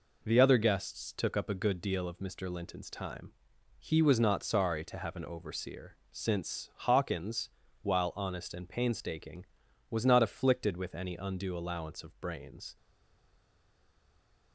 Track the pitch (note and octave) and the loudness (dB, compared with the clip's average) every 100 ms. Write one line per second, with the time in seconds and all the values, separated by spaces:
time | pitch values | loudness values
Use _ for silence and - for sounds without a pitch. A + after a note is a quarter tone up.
0 | _ _ A2 A2+ C3+ B2 G#2+ G2 - - | _ _ 4 6 8 8 4 2 -2 -12
1 | - - A2 G#2 G2 F#2+ G#2 F2+ G2 F#2 | -12 -2 0 0 -2 0 0 0 -2 -2
2 | F2+ E2+ F#2+ - F#2 F2 F2 E2+ - - | -2 -4 -8 -6 -6 -6 -8 -10 -12 -8
3 | E2+ - - _ _ _ _ - - D#3+ | -8 -8 -14 _ _ _ _ -20 0 4
4 | D3+ A#2 A2 G2 - G#2 F#2 D#2+ - F2+ | 6 6 4 2 0 2 2 0 -4 -6
5 | F2+ F2+ - E2+ E2 - - C#2 E2+ - | -6 -6 -8 -8 -8 -8 -8 -10 -14 -20
6 | _ - - G2+ - - - - - B2+ | _ -4 0 0 0 -10 -12 -6 4 4
7 | C3+ F2+ F#2+ A#2+ - _ _ _ G2+ F2+ | 4 -4 -2 -6 -8 _ _ _ 0 2
8 | F2+ F#2+ G2 F2+ - F2+ F2 - B2 A2+ | 2 -2 -4 -4 -8 -10 -8 -2 0 0
9 | F#2+ D#2+ D#2 D#2+ - _ _ _ _ A2+ | -4 -6 -8 -14 -16 _ _ _ _ 0
10 | B2 B2 A2+ - C3 B2 G#2 F2 F#2 E2 | 6 6 4 2 2 2 0 -2 -6 -4
11 | F#2 F2 F#2+ F#2 F#2+ F2 F2 F2 D#2+ - | -6 -4 -6 -4 -4 -4 -4 -4 -6 -10
12 | D#2 _ F2 D#2 C#2+ A#1+ - - _ _ | -16 _ -6 -6 -10 -14 -16 -18 _ _
13 | _ _ _ _ _ _ _ _ _ _ | _ _ _ _ _ _ _ _ _ _
14 | _ _ _ _ _ | _ _ _ _ _